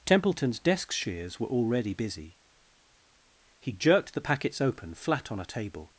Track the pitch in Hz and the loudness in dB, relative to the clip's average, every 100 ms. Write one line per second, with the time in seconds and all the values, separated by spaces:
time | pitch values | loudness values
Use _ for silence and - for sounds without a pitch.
0 | - 190 196 170 131 113 165 185 - - | 6 4 6 2 0 2 2 2 -2 -6
1 | - 87 87 - 113 123 113 123 104 98 | -4 -6 -8 -6 -2 0 2 0 0 -4
2 | 110 87 80 _ _ _ _ _ _ _ | -4 -6 -14 _ _ _ _ _ _ _
3 | _ _ _ _ _ _ - 104 151 196 | _ _ _ _ _ _ -10 2 4 4
4 | - - - 139 139 - 135 131 82 82 | 4 -8 -2 -2 -2 0 0 0 -12 -8
5 | - 147 - 101 90 120 104 78 78 | -2 -2 -2 -8 -8 -8 -8 -10 -14